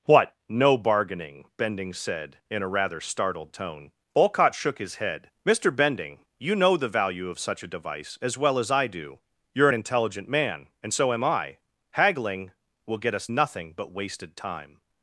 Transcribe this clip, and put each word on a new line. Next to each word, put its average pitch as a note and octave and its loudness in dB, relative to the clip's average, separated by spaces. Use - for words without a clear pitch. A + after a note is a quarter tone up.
"What, C3+ 6
no B2+ 4
bargaining?" F2+ 0
Bending G2 -4
said, D#2+ -8
in G#2 -4
a F#2+ -4
rather F#2+ -2
startled E2+ -4
tone. D#2 -10
Olcott F3 4
shook - -4
his F#2+ -8
head. F#2 -6
"Mister G#3+ 4
Bending, B2 0
you F3 -2
know F#3 6
the C3+ -2
value F#2 0
of F2 -8
such - -6
a F#2+ -12
device D#2 -10
as B2 -2
well C3+ 2
as A2+ 0
I C3+ 2
do. D#2 -12
You're C#3+ 8
an C#3 8
intelligent G#2+ -2
man, A#2 -2
and G#2+ -4
so C3 2
am A#2 -2
I. G2+ -2
Haggling A2+ 0
will A2 -4
get A2 -2
us G2+ -6
nothing A#2 -2
but F2 -10
wasted F#2+ -10
time. D#2 -12